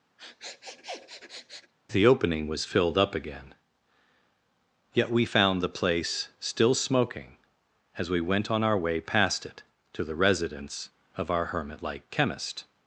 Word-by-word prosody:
The - - +5
opening 85 -12 +4
was 75 -2 -3
filled 85 +1 +1
up 100 +1 +3
again, 70 -3 -11 1.4
yet - - +1
we 120 0 +3
found 95 -5 +4
the 90 - -1
place 85 -3 -1
still 115 +3 +2
smoking 120 - -1 0.6
as 90 - -4
we 90 -2 +1
went 100 +6 -1
on 110 -1 +1
our 110 -1 +3
way 85 -3 -1
past - - +1
it - - -15 0.3
to - - -4
the 80 0 -7
residence 85 -7 0 0.3
of - - -6
our 85 -1 0
hermit 80 -2 -7
like 75 -3 -8
chemist. - - -2
85 Hz, 135 wpm, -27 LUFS, 80-100 Hz, 1.4 s, The